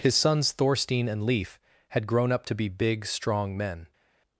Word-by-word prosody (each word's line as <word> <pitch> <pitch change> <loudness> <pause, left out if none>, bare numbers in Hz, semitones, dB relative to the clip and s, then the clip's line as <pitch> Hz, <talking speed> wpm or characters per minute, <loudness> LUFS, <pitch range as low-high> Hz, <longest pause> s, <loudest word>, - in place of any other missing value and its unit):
His 135 -3 +4
sons 150 -3 +5
Thorstein 130 -3 +1
and 105 -1 -4
Leif 110 -4 -1 0.3
had 115 -4 -2
grown 120 +2 +2
up 125 - -1
to - - -3
be 105 -1 -2
big, 110 +2 -1
strong 105 -3 -2
men. 90 -5 -6
115 Hz, 180 wpm, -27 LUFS, 105-125 Hz, 0.3 s, sons